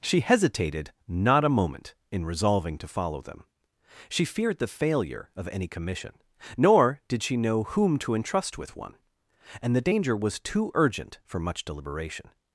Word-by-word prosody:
She 175 Hz, -, +3 dB
hesitated 85 Hz, -, +2 dB, 0.2 s
not 125 Hz, +12 st, +4 dB
a -, -, +5 dB
moment 95 Hz, -, -1 dB, 0.2 s
in 90 Hz, -5 st, -4 dB
resolving 85 Hz, -2 st, 0 dB
to -, -, -12 dB
follow -, -, -5 dB
them: -, -, -16 dB, 0.7 s
she 175 Hz, -, +1 dB
feared 220 Hz, +5 st, -2 dB
the -, -, -3 dB
failure 150 Hz, -, -2 dB
of 95 Hz, -2 st, -9 dB
any 95 Hz, 0 st, -5 dB
commission, 90 Hz, +2 st, -8 dB, 0.4 s
nor 130 Hz, +5 st, +7 dB
did 120 Hz, -3 st, -2 dB
she 125 Hz, +3 st, -1 dB
know 110 Hz, -1 st, +1 dB
whom 195 Hz, -9 st, +2 dB
to 115 Hz, -, -2 dB
entrust 185 Hz, -, -1 dB
with -, -, -12 dB
one: -, -, -13 dB, 0.7 s
and 120 Hz, +1 st, 0 dB
the 125 Hz, +9 st, +2 dB
danger 190 Hz, -, +2 dB
was 105 Hz, -1 st, -2 dB
too 215 Hz, +1 st, -2 dB
urgent 150 Hz, -, +1 dB
for -, -, -7 dB
much 85 Hz, -1 st, -4 dB
deliberation. 75 Hz, +2 st, -9 dB
110 Hz, 165 wpm, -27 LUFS, -, 0.7 s, nor